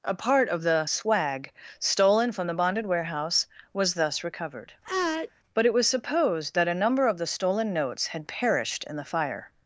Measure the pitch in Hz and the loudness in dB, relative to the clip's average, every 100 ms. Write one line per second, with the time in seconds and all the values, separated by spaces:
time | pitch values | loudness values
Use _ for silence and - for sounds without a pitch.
0 | - 190 233 269 247 170 165 160 151 - | -4 -2 2 4 4 0 2 2 2 -2
1 | 214 214 147 135 139 - - - - - | 2 2 2 -4 -8 -18 -20 -8 -4 4
2 | 196 214 240 202 175 170 180 202 214 175 | 6 6 2 -2 -4 0 0 0 -2 -2
3 | 165 151 156 175 - - _ 196 185 170 | -2 -4 -2 -2 -4 -12 _ -2 -2 2
4 | 156 - 175 - 165 127 - - - 370 | 0 0 -6 -8 -10 -10 -16 -20 -4 -2
5 | 349 320 320 _ _ - 226 226 - 254 | 0 -2 -6 _ _ 2 4 4 2 -2
6 | - 311 285 165 151 175 175 175 214 262 | -2 0 2 0 -2 0 2 2 2 2
7 | 254 180 165 - 185 202 220 170 135 - | 2 0 -4 -2 0 0 0 0 -2 -4
8 | - 160 151 - 240 151 113 - - 151 | -6 -6 -8 -2 0 0 -2 -6 -8 -10
9 | 143 165 147 101 - _ | -4 -2 -2 -4 -12 _